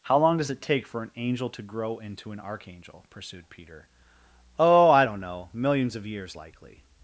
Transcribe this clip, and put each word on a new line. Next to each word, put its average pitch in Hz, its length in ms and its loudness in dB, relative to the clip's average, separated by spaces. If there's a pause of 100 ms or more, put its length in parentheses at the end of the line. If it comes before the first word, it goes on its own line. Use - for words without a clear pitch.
"How 135 140 2
long 160 200 4
does 143 140 -4
it 131 120 -8
take 139 240 0
for 113 160 -8
an 110 140 -12
angel 123 340 -4
to - 120 -14
grow 110 360 -6
into 107 340 -12
an 101 80 -12
archangel?" 92 720 -16
pursued 90 400 -18
Peter. 82 380 -20 (720)
"Oh, 170 320 8
I 139 160 8
don't 107 180 -2
know. 90 320 -10
Millions 127 420 0
of 104 120 -10
years 98 300 -12
likely. 76 500 -20 (180)